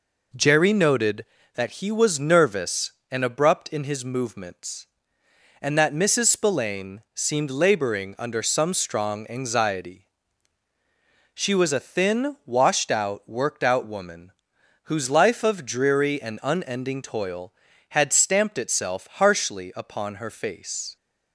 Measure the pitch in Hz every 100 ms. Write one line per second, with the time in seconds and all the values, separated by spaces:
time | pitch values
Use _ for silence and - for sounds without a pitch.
0 | _ _ _ 123 143 151 185 214 156 131
1 | 107 104 - _ _ - 120 - 196 220
2 | 226 147 147 170 143 98 87 - - _
3 | _ 131 127 120 147 175 - 151 139 143
4 | 123 127 120 101 90 _ - - - _
5 | _ _ _ _ _ _ 143 151 151 147
6 | 208 - 233 - 214 170 110 98 95 101
7 | _ - - 151 151 131 185 202 131 104
8 | 98 98 120 113 - - 160 190 - 113
9 | 104 104 110 120 127 117 107 95 87 95
10 | _ _ _ _ _ _ _ _ _ _
11 | _ _ _ - - 196 170 135 - -
12 | 190 226 277 277 - 120 147 196 - 117
13 | 101 101 - 113 147 _ 131 127 107 104
14 | 87 85 90 _ _ _ _ _ - 156
15 | 127 147 202 233 220 196 120 117 139 139
16 | 143 143 113 107 131 175 139 123 131 135
17 | - 113 95 87 92 _ _ _ _ 151
18 | 143 - - 190 214 - 113 - 95 92
19 | - - 202 202 - 98 92 101 - 117
20 | 104 98 113 - 110 85 - - - -
21 | _ _ _